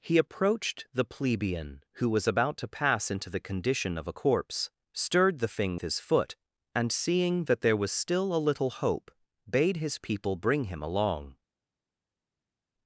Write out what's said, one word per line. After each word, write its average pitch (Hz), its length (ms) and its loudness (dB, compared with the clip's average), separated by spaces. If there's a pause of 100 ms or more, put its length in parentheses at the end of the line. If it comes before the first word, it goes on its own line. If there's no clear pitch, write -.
He 165 160 2
approached - 720 0
the 123 140 0
plebeian 92 760 -4 (100)
who 120 160 0
was 110 180 2
about 120 300 2
to 123 100 -8
pass 131 440 0
into 95 180 -4
the 90 100 -4
condition 95 580 -2
of 78 100 -6
a 85 60 -6
corpse, - 580 0 (240)
stirred 180 460 2
the 113 80 0
thing 92 320 -2
his 82 180 -4
foot, - 380 0 (380)
and 117 180 0
seeing 175 540 0
that 127 140 2
there 113 160 4
was 101 140 0
still 185 420 -2
a 165 60 2
little 147 320 0
hope, - 400 -2 (400)
bade 165 280 2
his 151 200 -4
people 98 380 -2
bring 123 280 0
him 90 160 -6
along. 80 560 -2 (1500)